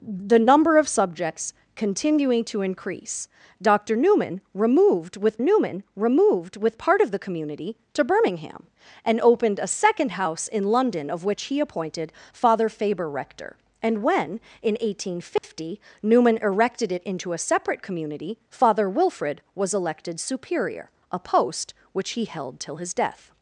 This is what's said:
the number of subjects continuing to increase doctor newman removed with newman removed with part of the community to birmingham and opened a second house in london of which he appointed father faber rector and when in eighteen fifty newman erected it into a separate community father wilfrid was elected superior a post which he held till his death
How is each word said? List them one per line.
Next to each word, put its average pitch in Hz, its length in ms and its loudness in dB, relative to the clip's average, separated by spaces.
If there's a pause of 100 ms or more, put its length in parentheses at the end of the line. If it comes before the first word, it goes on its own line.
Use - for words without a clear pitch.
the 202 380 2
number 294 380 6
of 302 100 4
subjects 175 640 -4 (220)
continuing 247 720 0
to 208 180 -4
increase - 640 -8 (340)
doctor 208 340 2
newman 226 460 2 (100)
removed 226 640 2
with 208 240 -2
newman 233 540 0
removed 233 600 2
with 220 220 -2
part 370 240 2
of 269 120 2
the 190 60 -6
community 160 600 -8 (160)
to 302 100 2
birmingham 240 600 0 (420)
and 220 160 2
opened 233 360 4
a 190 100 -4
second 339 440 0
house 170 360 -4
in 202 220 -2
london 214 400 0
of 165 140 -6
which 202 200 -2
he 277 140 -4
appointed 160 540 -6 (200)
father 226 360 2
faber 196 400 -4
rector - 480 -10 (280)
and 220 180 0
when 233 380 0 (240)
in 214 160 0
eighteen 190 400 -4
fifty - 600 -8 (220)
newman 226 360 6
erected 214 520 0
it 180 140 -4
into 185 280 -6
a 165 120 -6
separate - 400 -2
community 160 600 -8 (120)
father 214 360 2
wilfrid 202 540 -2 (140)
was 185 180 -2
elected 170 480 -4
superior 220 680 -6 (200)
a 175 80 -6
post - 540 -2 (200)
which - 180 -6
he 233 140 -4
held 139 340 -10
till - 180 -12
his 175 160 -10
death - 380 -4 (100)